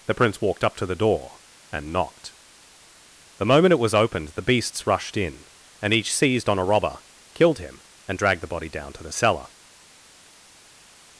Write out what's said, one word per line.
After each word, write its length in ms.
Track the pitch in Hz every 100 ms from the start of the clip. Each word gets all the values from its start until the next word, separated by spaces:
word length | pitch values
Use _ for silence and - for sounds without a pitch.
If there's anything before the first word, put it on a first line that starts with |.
| -
The 80 |
prince 260 | 110 120 -
walked 220 | 104 -
up 120 | 113 -
to 80 |
the 100 | 95
door 440 | 90 107 85 65 - - - -
and 220 | 78 73
knocked. 400 | 87 78 - - - - - - - - - - - - -
The 80 |
moment 260 | 104 143 185
it 80 | 160
was 140 | 113
opened 360 | 107 113 92 78
the 120 | -
beasts 440 | 101 127 - -
rushed 320 | - 95 - 110
in, 280 | 90 65 - - - -
and 120 | 104
each 200 | 113 101
seized 360 | - 139 123 -
on 100 | 98
a 60 |
robber, 360 | 92 104 87 - - - -
killed 260 | - 165 147
him, 220 | 76 65 - - -
and 100 | 92
dragged 240 | 101 90
the 60 | 82
body 220 | 85 80
down 240 | 78 71
to 100 | -
the 80 | 80
cellar. 400 | - 117 80 65 - - - - - - - - - - - - - - - -